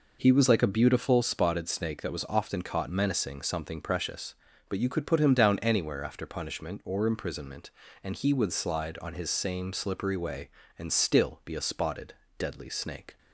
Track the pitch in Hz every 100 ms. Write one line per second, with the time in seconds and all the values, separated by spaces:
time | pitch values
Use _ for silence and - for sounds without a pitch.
0 | _ _ 131 131 127 113 110 107 123 123
1 | - 123 117 - 87 85 82 - 82 76
2 | 80 85 - 107 - 95 - 85 76 92
3 | 98 - - 69 - 87 78 80 - 90
4 | - - - - _ _ _ 98 127 156
5 | 147 156 147 123 107 101 117 110 78 71
6 | 73 - 82 92 78 - 80 98 - 98
7 | 110 110 87 78 69 69 - _ - -
8 | 95 95 139 139 101 - 95 80 78 -
9 | 82 80 85 - 95 90 92 - 98 92
10 | 98 95 82 69 71 - - - 82 -
11 | - 139 78 - - 78 - - 80 73
12 | - - _ _ 78 69 65 - - 69
13 | - - _